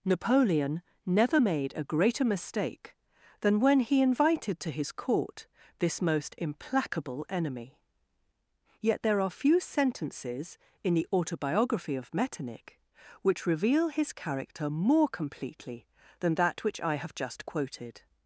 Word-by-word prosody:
Napoleon 180 - +3 0.2
never 225 - +4
made 155 - +2
a 155 - -3
greater 210 - +2
mistake 205 -7 -3 0.4
than 205 0 +4
when 270 +3 +6
he 265 +3 +3
invited 265 - +3
to 165 - -4
his 150 -1 -4
Court - - -2 0.3
this 170 -2 0
most 155 -4 0
implacable 155 - -3
enemy. 135 -9 -5 1.0
Yet 225 0 +1
there 210 -3 +3
are 190 0 +1
few 290 - +4
sentences 165 - -3 0.3
in 180 -3 +2
the 165 - +1
Autobiography 175 - 0
of 130 -2 -10
Metternich 150 - -5 0.4
which 190 -1 +1
reveal 225 - +3
his 305 -1 -2
character 145 0 -5
more 270 - +4
completely 135 - -9 0.3
than 175 -2 +2
that 175 +1 +1
which 215 - -2
I 155 -2 -1
have 165 +2 -8
just 130 -4 -7
quoted. 130 -7 -6
175 Hz, 130 wpm, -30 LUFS, 150-235 Hz, 1.0 s, when